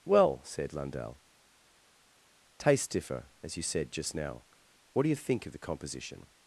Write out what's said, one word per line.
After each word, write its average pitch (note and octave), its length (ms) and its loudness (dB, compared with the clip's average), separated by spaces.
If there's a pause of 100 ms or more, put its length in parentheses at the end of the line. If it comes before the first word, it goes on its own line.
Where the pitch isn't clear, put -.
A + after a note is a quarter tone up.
"Well," E2 400 6
said C#2+ 300 -6
Lundell, C2 480 -6 (1400)
"tastes D3 300 6
differ, C2 420 -4 (140)
as - 160 -8
you E2+ 40 -6
said D2+ 300 -2
just - 220 -6
now. C#2+ 320 -6 (480)
What C3 80 4
do D#3 80 4
you C#3+ 60 2
think - 280 -2
of - 80 -10
the - 60 -12
composition?" C2+ 680 -8 (220)